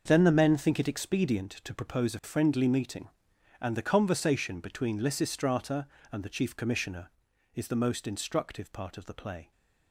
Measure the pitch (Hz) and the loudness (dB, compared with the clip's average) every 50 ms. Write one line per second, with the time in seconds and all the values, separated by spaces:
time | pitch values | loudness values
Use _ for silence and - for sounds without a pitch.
0 | _ - 156 165 180 175 156 151 156 156 156 143 - 160 151 - 139 151 135 - | _ 6 6 8 8 8 8 8 6 6 4 4 2 0 2 2 0 -2 -2 -4
1 | - - 196 190 185 135 117 98 95 101 - - _ - 110 - 113 - - 131 | -4 -2 0 0 2 2 0 -2 -2 -8 -12 -16 _ -12 -10 -10 -10 -4 -2 0
2 | 123 117 110 104 - - - 151 156 156 139 127 131 127 127 135 120 - - - | 0 0 -2 -6 -12 -4 0 2 4 4 4 4 2 2 2 2 0 -4 -10 -14
3 | - - _ _ _ _ _ _ _ _ _ _ - 120 113 113 - - - 208 | -14 -14 _ _ _ _ _ _ _ _ _ _ -6 -4 -4 -4 -2 2 4 4
4 | 214 185 175 - - 165 139 135 - - 95 87 - - - - 131 117 107 104 | 4 4 0 0 2 0 0 0 -2 -6 -8 -10 -10 -12 -6 -4 -2 -2 -2 0
5 | 113 143 139 - 165 - - - - 135 127 120 - - 135 143 139 _ _ - | -2 -2 0 -2 -2 -4 -2 -2 -2 0 0 -2 -2 -4 -6 -6 -6 _ _ -20
6 | - - - 104 92 101 - - - - - - 120 113 120 - - 104 92 87 | -16 -10 -10 -8 -8 -8 -2 -2 -2 -2 -2 -4 -2 -2 -2 -2 -4 -6 -8 -10
7 | 87 - _ _ _ _ _ _ _ _ _ 120 117 - 123 117 120 123 117 - | -12 -16 _ _ _ _ _ _ _ _ _ -10 -6 -2 -2 0 0 0 -2 -2
8 | - 117 101 98 - - - 160 - - - - 101 - - - 95 90 - 104 | -6 -6 -6 -6 -8 -4 -4 -4 -4 -4 -12 -12 -12 -12 -10 -10 -10 -10 -12 -14
9 | 92 - 92 - - 110 90 85 78 _ _ _ _ _ _ _ _ _ | -14 -14 -16 -12 -10 -10 -10 -10 -14 _ _ _ _ _ _ _ _ _